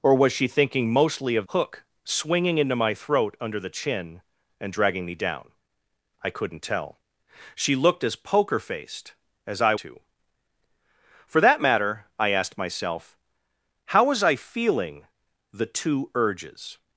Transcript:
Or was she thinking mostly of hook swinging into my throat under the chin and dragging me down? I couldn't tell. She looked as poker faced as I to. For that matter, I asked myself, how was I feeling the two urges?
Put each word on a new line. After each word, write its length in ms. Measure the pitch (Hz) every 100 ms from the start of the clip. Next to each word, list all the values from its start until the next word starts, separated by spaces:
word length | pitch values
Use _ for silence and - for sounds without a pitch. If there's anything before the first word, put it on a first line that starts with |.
Or 120 | 135
was 180 | 135 135
she 140 | - 127
thinking 440 | - 143 139 113
mostly 440 | 123 160 - 131
of 120 | 113 95
hook 360 | 180 - - _ _
swinging 540 | - - 151 175 180 160
into 160 | 139
my 200 | 120 110
throat 420 | 101 - 143 107 -
under 200 | 117 107
the 100 | 92
chin 520 | - 147 110 85 85 _ _ _ _
and 120 | 101
dragging 340 | 95 101 92 87
me 80 |
down? 360 | 85 95 73 - _ _ _ _ _ _ _
I 80 | 95
couldn't 320 | - 98 80
tell. 360 | - 101 71 - _ _ _ - -
She 220 | - - 135
looked 280 | 160 -
as 120 | 120 -
poker 440 | - 202 202 113
faced 540 | - 85 64 - - _ _ _ -
as 160 | 104
I 120 | 113
to. 240 | 107 80 60 _ _ _ _ _ _ _ _ _ _ _ - _
For 140 | 160
that 200 | 220 294
matter, 440 | 143 113 104 110 - -
I 120 | 104
asked 260 | 98 92 -
myself, 600 | 90 - 92 82 - _ _ _ _ _ _ _ -
how 180 | 202
was 180 | 262 240
I 120 | 185
feeling 680 | 135 - 233 233 139 85 71 _ _ _ _ _
the 120 | 101
two 440 | 113 - 160 139 139
urges? 640 | 123 110 92 82 - - - _